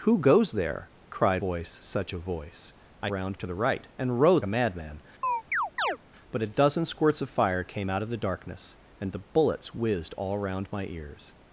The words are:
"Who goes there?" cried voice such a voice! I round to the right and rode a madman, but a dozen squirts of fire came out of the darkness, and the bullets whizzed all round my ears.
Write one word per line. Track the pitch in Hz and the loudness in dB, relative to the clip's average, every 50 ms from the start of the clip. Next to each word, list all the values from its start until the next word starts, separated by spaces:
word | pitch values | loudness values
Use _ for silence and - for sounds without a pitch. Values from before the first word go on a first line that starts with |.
"Who | - 214 233 | 6 4 4
goes | 196 139 135 151 214 226 - - | 6 8 8 8 8 6 4 0
there?" | 104 85 78 67 50 - - - - - - | 0 0 0 -2 -4 -8 -14 -20 -20 -20 -16
cried | - - - 101 92 92 101 | -2 2 2 4 4 2 0
voice | 92 87 85 85 - - - | 0 -2 -2 -4 -8 -12 -14
such | - - - 104 92 - - | -12 -4 -4 -4 -2 -2 -6
a | 87 | -8
voice! | 82 92 90 80 73 - - - - - - - - - - - | -4 -4 -6 -6 -6 -12 -14 -16 -16 -16 -18 -20 -20 -20 -14 -8
I | - | -4
round | 101 101 95 92 95 98 - | -4 -2 -2 -2 -4 -4 -6
to | - | -6
the | 90 87 | -6 -2
right | 90 113 127 113 - - - - | 0 0 0 0 -2 -6 -14 -8
and | - 131 127 123 120 | -4 -2 -2 2 4
rode | 143 170 190 151 101 | 6 6 6 4 2
a | 98 104 | 0 0
madman, | 123 123 110 90 87 80 76 78 78 - - - - - 508 494 466 - - - - - - - - - 453 302 - - - - - - - | 2 0 0 -2 -4 -10 -10 -12 -14 -16 -20 -12 -6 -4 -2 -2 -4 -4 -6 -4 -4 -4 -4 -4 -4 -2 -2 -2 -4 -10 -20 -20 -20 -14 -8
but | - 117 110 | -4 -4 -4
a | 104 104 | -2 4
dozen | - 139 147 - 170 165 | 4 4 4 4 2 -2
squirts | - - - 156 151 147 - | -2 0 2 2 2 4 2
of | 139 123 | -6 -4
fire | - - 113 98 92 92 90 | 0 2 2 2 2 0 -2
came | - - 104 98 95 | -4 -6 -4 -4 -2
out | 95 95 107 | -2 -2 -2
of | 113 | -4
the | 120 107 | -4 -2
darkness, | - 98 90 - - 90 90 - - - - - - - - - | -2 -2 -2 -4 -6 -12 -12 -12 -14 -16 -18 -20 -20 -20 -12 -8
and | 104 95 | -6 -6
the | - 92 - | -6 -8 -12
bullets | - - 160 156 117 85 - - - - | 0 2 4 4 4 2 -2 -6 -12 -6
whizzed | 113 113 113 104 87 80 - - | -2 0 0 0 0 -2 -6 -6
all | - 98 95 101 | -6 -4 -2 -2
round | 104 101 95 95 95 101 - | -2 -2 -2 -4 -4 -4 -4
my | - 101 98 | -6 -6 -6
ears. | - 85 82 76 73 73 - - - - - - - | -6 -8 -10 -10 -12 -14 -16 -18 -20 -20 -20 -20 -20